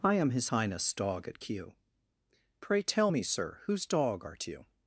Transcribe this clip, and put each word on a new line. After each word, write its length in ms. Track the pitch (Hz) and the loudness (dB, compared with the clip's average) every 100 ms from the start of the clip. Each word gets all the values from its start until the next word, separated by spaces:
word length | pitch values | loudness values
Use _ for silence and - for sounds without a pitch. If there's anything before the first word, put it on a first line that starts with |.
I 120 | 196 | 4
am 160 | 202 147 | 4 4
His 180 | 123 - | 2 0
Highness' 480 | 117 110 90 - | 0 0 -2 -4
dog 320 | - 98 90 - | -2 -2 -2 -6
at 140 | - | -12
Kew; 360 | - 101 85 _ _ _ _ _ _ _ _ _ | -8 -8 -8 _ _ _ _ _ _ _ _ _
Pray 220 | - 202 | 0 2
tell 300 | 196 - 214 | 2 2 2
me, 120 | 151 | 2
sir, 400 | 95 - 82 - - | 0 -2 -4 -6 -4
whose 180 | 202 | -4
dog 400 | - 170 131 98 | 2 2 2 -2
art 220 | - - - | -8 -10 -10
you? 180 | 71 - _ | -10 -14 _